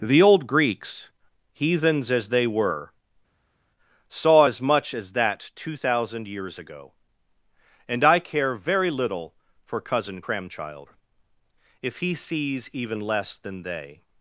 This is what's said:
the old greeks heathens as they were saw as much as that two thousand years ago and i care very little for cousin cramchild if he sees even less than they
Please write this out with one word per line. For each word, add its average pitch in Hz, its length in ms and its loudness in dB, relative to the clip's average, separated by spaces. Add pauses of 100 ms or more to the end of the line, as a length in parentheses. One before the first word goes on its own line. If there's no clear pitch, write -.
the 135 220 6
old 196 240 6
greeks 131 640 -2 (440)
heathens 151 560 0
as 117 200 -2
they 120 180 2
were 95 440 -2 (1160)
saw 156 380 6
as 127 200 2
much 143 320 2
as 98 160 -8
that 107 460 -2
two 156 200 -10
thousand 117 520 -2
years 95 320 -10
ago 73 340 -18 (960)
and 123 160 0
i 170 140 6
care 139 360 -4
very 180 360 -2
little 98 420 -4 (320)
for 113 160 -6
cousin 101 400 -4
cramchild 85 680 -8 (920)
if 131 200 -8
he 180 160 -2
sees 143 560 -6
even 113 260 -6
less 104 400 -4
than 95 240 -10
they 76 400 -10 (180)